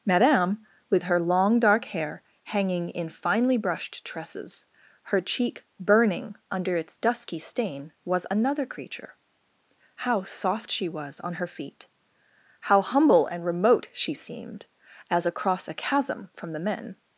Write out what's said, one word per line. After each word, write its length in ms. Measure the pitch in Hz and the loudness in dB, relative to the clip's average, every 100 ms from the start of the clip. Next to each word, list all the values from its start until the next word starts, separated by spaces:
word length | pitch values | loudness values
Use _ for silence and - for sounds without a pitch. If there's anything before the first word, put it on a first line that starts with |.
Madame, 540 | - 180 254 233 180 214 - _ _ | 4 6 6 6 2 -2 -8 _ _
with 140 | 185 | 0
her 160 | 175 175 | 2 0
long 400 | 170 180 196 233 | 2 2 4 4
dark 260 | 220 220 | 4 4
hair 360 | - 180 151 165 _ _ | 0 -6 -6 -8 _ _
hanging 440 | - 208 196 175 170 | -4 -2 0 -2 -4
in 200 | - 165 | -4 -8
finely 480 | - 175 208 247 247 | -4 0 2 2 2
brushed 460 | 208 160 - - | 0 -4 -6 -10
tresses, 640 | - 135 127 - - - - _ _ _ | -10 -10 -10 -10 -4 -6 -6 _ _ _
her 160 | - 196 | -2 -2
cheek 420 | 185 - 247 - _ - | 0 -2 -2 -4 _ -8
burning 560 | 180 214 233 165 151 - _ | 4 4 4 0 -8 -14 _
under 260 | 190 185 | -4 -2
its 220 | 175 160 - | -2 -4 -2
dusky 420 | 226 240 - 165 | -2 -2 -6 -6
stain, 520 | - - 214 139 156 _ | -6 -4 -6 -8 -14 _
was 200 | - 180 - | -4 -2 0
another 360 | 202 254 285 | 0 0 -2
creature. 500 | 269 - - - - - _ _ _ _ _ _ _ - | -6 -8 -12 -12 -14 -20 _ _ _ _ _ _ _ -6
How 260 | 247 220 | 0 0
soft 480 | 185 - 185 220 - | -2 -2 -2 -2 -4
she 180 | - 180 | -4 -4
was 300 | 160 143 - | -6 -10 -8
on 140 | 175 | -8
her 120 | 170 175 | -6 -6
feet. 400 | - 139 _ - _ _ _ _ _ _ _ | -6 -12 _ -20 _ _ _ _ _ _ _
How 180 | - 196 | 4 4
humble 460 | 190 254 302 180 139 | 4 4 8 6 4
and 180 | 175 | -2
remote 440 | 170 175 208 247 - | -2 2 4 4 2
she 220 | - - | -6 -6
seemed, 520 | 139 - - - - - _ _ - - | -6 -10 -12 -12 -14 -18 _ _ -20 -2
as 160 | 175 175 | 0 0
across 400 | - 196 185 - | -2 -2 -2 -4
a 60 | |
chasm 560 | 160 - 277 277 - 196 | -8 0 0 0 -6 -10
from 200 | - 165 | -12 -8
the 80 | 156 | -4
men. 340 | 185 190 208 190 _ | -4 -4 -8 -16 _